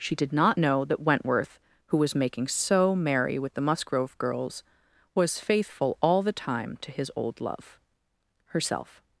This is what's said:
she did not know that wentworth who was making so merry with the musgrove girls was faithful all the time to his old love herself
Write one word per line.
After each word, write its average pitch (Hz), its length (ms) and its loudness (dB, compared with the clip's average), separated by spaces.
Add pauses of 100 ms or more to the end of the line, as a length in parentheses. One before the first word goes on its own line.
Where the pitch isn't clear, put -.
she - 140 -4
did 143 180 -2
not 160 240 4
know 139 260 2
that 147 200 -2
wentworth 127 560 0 (280)
who 165 100 2
was 151 180 2
making 131 320 0
so 190 480 2
merry 139 420 0
with 135 160 -6
the - 80 -4
musgrove 139 560 -2
girls 123 460 -4 (500)
was 175 240 0
faithful 214 640 -2
all 180 220 4
the 202 100 -2
time 117 440 -6
to - 140 -14
his 139 240 -6
old 117 240 -6
love - 400 -8 (640)
herself - 580 -6 (160)